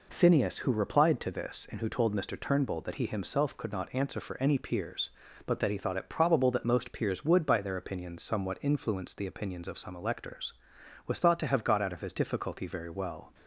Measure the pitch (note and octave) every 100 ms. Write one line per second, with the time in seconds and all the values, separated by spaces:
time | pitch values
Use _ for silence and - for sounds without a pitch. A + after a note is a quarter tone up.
0 | - - F3 E3 G2 - - G#2+ G2+ -
1 | E3 C3 G#2 F#2 - - - G2 A2 -
2 | A2+ G2+ - G2 - C#3+ A#2+ E2 E2+ F2+
3 | - G#2 F#2+ C#3+ D3 - A2 G2+ F2+ B2+
4 | C3+ G#2+ - F#2 C#3 C#3 - A2 E2+ -
5 | - - - - - A#2 G#2 G2+ G2+ F#2
6 | - - E3+ D3+ B2+ A#2 A#2+ A#2+ - -
7 | G#2+ F#2 C#3+ F3+ D#3 A2+ G2 F#2 - F#2
8 | F2 F2 - G#2 F#2 F#2+ C#3 D3 - F#2+
9 | F#2 - G2 - G2+ F2+ E2+ E2+ - F2+
10 | G2+ - - - - - _ - - -
11 | - A#2 F3 E3+ C3 B2 A#2 G#2 G2 F2+
12 | F#2+ - - A#2 - - F2+ F2+ E2+ F2+
13 | F#2 E2 - _